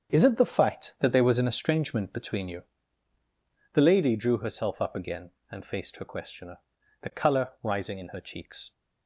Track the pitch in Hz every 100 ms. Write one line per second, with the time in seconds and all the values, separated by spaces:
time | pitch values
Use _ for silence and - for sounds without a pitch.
0 | _ 156 254 226 240 - 117 - - _
1 | 131 127 123 120 123 - - 160 151 120
2 | 98 117 - 104 92 87 _ _ _ _
3 | _ _ _ _ _ _ _ - 147 190
4 | 143 110 120 123 117 - 107 - 98 -
5 | 90 87 90 _ _ 101 - 98 - -
6 | 92 92 - - 90 90 _ _ _ _
7 | - - 156 135 123 _ 113 101 98 95
8 | 87 95 - - - - - _ _ _